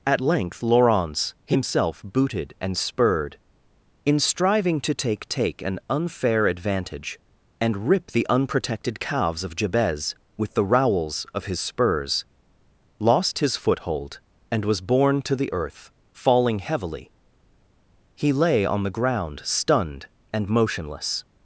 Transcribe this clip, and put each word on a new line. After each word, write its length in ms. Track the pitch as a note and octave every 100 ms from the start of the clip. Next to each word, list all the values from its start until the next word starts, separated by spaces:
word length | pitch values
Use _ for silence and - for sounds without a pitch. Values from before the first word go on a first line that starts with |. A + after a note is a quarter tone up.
At 160 | C#3 C#3
length 420 | C3 E3 F2+ -
Laurence, 720 | A#2 A#2+ B2 G#2 E2 D2+ - -
himself 560 | - C#3 B2 D3+ F2+ -
booted 520 | G2+ B2+ C3+ G2+ C#2 -
and 160 | F#2+
spurred, 640 | F#2 - - A#2 E2+ C#2+ - _ _ _ _ _ _
in 160 | C#3+ D3
striving 600 | - - F#3 G#3+ F3+ D#3
to 140 | -
take 340 | C#3+ B2 G#2+ -
take 320 | - G2+ -
an 180 | F2 F#2+ -
unfair 580 | C#3+ E3+ - B2+ A2+ G#2
advantage 720 | F2 F#2+ G2 F#2 D2 - - _ _ _ _
and 280 | A2+ G2 A2
rip 220 | F#3 -
the 160 | - -
unprotected 720 | B2+ C3+ C3 - A2+ - G#2+
calves 440 | - C#3 F2 E2
of 120 | F2+
Jabez 600 | E2 G2+ A2+ G#2 D2+ - - _ -
with 180 | G#2+
the 100 | -
rowels 600 | G2 B2 C3 F#2+ D#2 - -
of 100 | -
his 140 | - F#2
spurs, 680 | - - A#2+ D#2+ C#2 - - _ _ _ _ _ _ _
lost 400 | G#2+ C#3 F#3+ -
his 160 | C#3+
foothold, 680 | - - F2+ - D2+ C#2+ - _ _ _
and 140 | A2
was 160 | G#2 G2
borne 400 | F#2 B2+ C#3 C#3
to 140 | -
the 180 | C3 C#3
earth, 380 | F2 D2+ - - _ _
falling 480 | - C3+ B2 B2 G#2+
heavily. 520 | F#2+ D#3 F2 C#2+ - _ _ _ _ _ _ _ _ _ _
He 180 | _ D3
lay 320 | C#3 E3+ B2
on 160 | G2 G2+
the 140 | G2 G2+
ground 440 | B2+ A#2+ E2 D2
stunned 640 | - - - C#3 D#2+ C#2 - _ _
and 160 | G#2+ G2
motionless. 760 | A2+ A2 - D2+ D2 - - - _